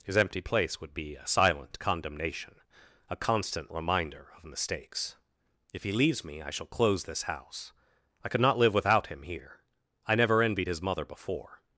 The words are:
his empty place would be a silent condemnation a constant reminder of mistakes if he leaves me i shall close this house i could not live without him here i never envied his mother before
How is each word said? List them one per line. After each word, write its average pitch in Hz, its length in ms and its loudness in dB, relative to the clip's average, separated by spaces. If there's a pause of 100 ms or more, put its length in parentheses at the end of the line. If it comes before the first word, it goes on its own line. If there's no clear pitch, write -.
his 98 140 0
empty 95 240 2
place 92 400 -2
would 73 120 -14
be 76 220 -10
a 65 120 -14
silent 87 520 2
condemnation 78 760 -4 (540)
a 92 60 -4
constant 101 560 -2
reminder 82 640 -2
of - 140 -18
mistakes - 680 -8 (560)
if - 100 -10
he 101 80 -4
leaves 131 340 0
me 78 160 -12
i 73 80 -8
shall 80 160 -8
close 101 380 2
this - 260 -6
house - 420 -10 (520)
i 101 60 -6
could 113 120 0
not 127 160 4
live 117 160 6
without 101 340 4
him 71 140 -12
here 73 400 -12 (460)
i 110 80 4
never 113 260 6
envied 95 280 0
his 85 140 -4
mother 90 240 -2
before - 580 -10 (160)